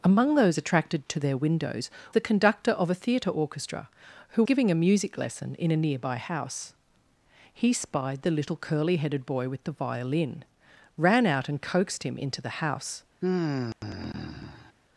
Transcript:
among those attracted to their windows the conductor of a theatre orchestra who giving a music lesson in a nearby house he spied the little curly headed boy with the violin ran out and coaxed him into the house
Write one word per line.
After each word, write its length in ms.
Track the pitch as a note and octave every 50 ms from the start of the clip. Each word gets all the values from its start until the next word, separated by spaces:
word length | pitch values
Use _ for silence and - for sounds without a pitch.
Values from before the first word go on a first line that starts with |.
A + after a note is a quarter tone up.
| -
among 320 | F3+ G3 G#3 B3 D4 D4+
those 220 | D4 A#3 F#3 D#3
attracted 500 | D#3 - - - E3 D3+ - - D3+ - -
to 100 | - D3+
their 180 | C#3+ C#3 C3+
windows 540 | B2+ D3 D#3 E3 D#3+ D3+ - - A2 - - - - - -
the 100 | - A3+
conductor 500 | A3 - A3 G3 G#3+ G#3 A3 - - A#3+
of 180 | - - F#3 E3
a 60 | F3+
theatre 340 | - - A#3+ A#3+ B3 - F#3
orchestra 600 | - D#3 D#3 C#3+ - C#3+ - - - - - - _ _ - - - - - _
who 120 | - A3+
giving 280 | A3+ G#3+ C4+ C4+ B3+ G3+
a 40 | E3
music 420 | E3 E3 F#3 G#3 G3 G3+ - -
lesson 380 | - C3 A#2 - - - B2+ C3+
in 160 | - F3 E3
a 60 | D#3+
nearby 400 | D#3 D#3+ D#3 C#3 B2+ B2 C3 B2
house 580 | B2 - - F3 D3 C3 B2+ - - - - _ _ _ _ _ _ _ _ _ _ _ _ _ _ - - _
he 180 | - - A#3+
spied 500 | A#3+ - - _ - C#3+ C3 C3+ C3+ C#3
the 80 | - F3
little 260 | E3 D3+ C#3 - E3+
curly 400 | - - - E3 D3+ D#3 E3+ F3+
headed 280 | D#3+ D#3 D3 C#3+ C#3 B2+
boy 240 | - C#3 B2+ B2 C3
with 160 | C3+ - _
the 80 | -
violin 720 | C#3 _ C#3 A#2+ B2 A#2+ B2 B2+ C#3 E3 E3 B2+ - E3 - _ _ _ _ - - - - _ _ -
ran 280 | D#3 F3+ A3 B3+ A#3+
out 220 | F#3+ C#3 C3+ C3 -
and 140 | D3 C#3
coaxed 420 | - - - F3+ G3 - - - -
him 140 | C3 B2 -
into 240 | C#3 C3+ - -
the 80 | - A#2+ - -
house 440 | D#3+ D3+ C3+ C#3 - - - - _ _ _ _ F3+ F#3 F#3 F3+ E3+ D#3 C#3+ C3 B2 A#2 A2+ _ - - - - - - - - - - - - - - - - - - _ _ _ _ _